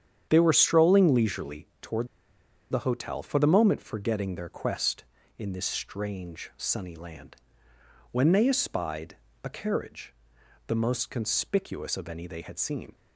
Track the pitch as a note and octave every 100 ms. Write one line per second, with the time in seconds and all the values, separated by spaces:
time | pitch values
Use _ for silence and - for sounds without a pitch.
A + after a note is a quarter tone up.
0 | _ _ _ D#3+ E3+ D3+ - E3 E3 G3
1 | F3+ B2 A2 - D2 D2 - _ - A2+
2 | A#2+ _ _ _ _ _ _ B2+ C3+ A#2+
3 | - C2+ - C#3+ D3 F#3 A3+ D#3 - G#2+
4 | G#2 G#2 G2 F2 F2 - A#2+ - - -
5 | _ _ _ - G#2 F#2 - - - G2+
6 | G#2 F#2+ F2+ E2 - _ - A2+ F#2 E2
7 | E2+ D#2 C2+ - _ _ _ _ _ -
8 | _ B2 D3 F#3+ B3 C4 - F#2 E2 D#2
9 | D#2+ - _ _ C3+ - G#3 G3+ - -
10 | - _ _ _ _ _ - A2 A#2 B2+
11 | - A#2+ A2 - - G3 - D#2+ D#2 -
12 | F2 E2+ F2 E2 - F2 - C#3 - _
13 | _